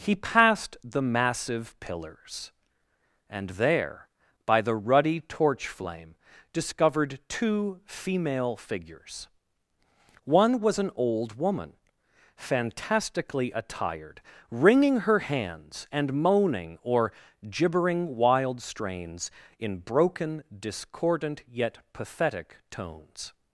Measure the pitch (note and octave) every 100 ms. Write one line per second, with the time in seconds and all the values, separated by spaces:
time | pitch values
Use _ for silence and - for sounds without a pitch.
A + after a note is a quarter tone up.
0 | - G3+ - A#3 A3+ G#3+ - - A#2+ C#3+
1 | C3 A#2+ B2 A#2+ - A#2 A#2 _ - F2
2 | D#2 D2+ - - - _ _ _ _ _
3 | _ _ _ G2+ F#2+ F2+ B2+ D#3+ D#2 -
4 | - _ _ _ - A2+ A2 A2 G#2 C3+
5 | D#3 E3 - - D3+ B2 - - F#2 E2
6 | D#2+ E2+ _ - _ E3 - - D#3+ D3
7 | D3 C3+ _ - A3+ G#3 G3+ F#3 - -
8 | - F#3 D#3+ C3 B2 G#2+ - G2+ E2 D#2+
9 | - - - _ _ _ _ _ _ _
10 | _ _ - E3 A3+ B3+ G#3+ G3+ G3 -
11 | B2 A2 A#2 G#2+ F3+ F3+ D#2 _ _ _
12 | _ _ _ _ - C3 A#2 - - G#3+
13 | - F3 - C#3 B2+ A2+ - - F#2 E2
14 | D#2 - - - _ A#2 E3+ C4 C#4+ B3+
15 | F#3+ G#3+ - C#3+ F#2 D#2+ D2 - - D3
16 | C#3+ C#3 E3+ G3+ G3 G#2 E2 E2+ B2 A#2+
17 | A2 - - _ G#2+ G2+ E3+ F3 F3 F3
18 | F3 A2+ A#2+ C3 C3 B2 - - G#2 F2+
19 | E2+ E2+ - - - _ A2 F#2 F2+ B2+
20 | F3+ F3+ D#3+ D#3 - G2+ G#2+ - - -
21 | E3+ E3 D3+ D3 _ A#2+ A#2 - _ -
22 | G#2+ - D#3+ F#2 - - _ - F2 D#2
23 | D#2 - - _ _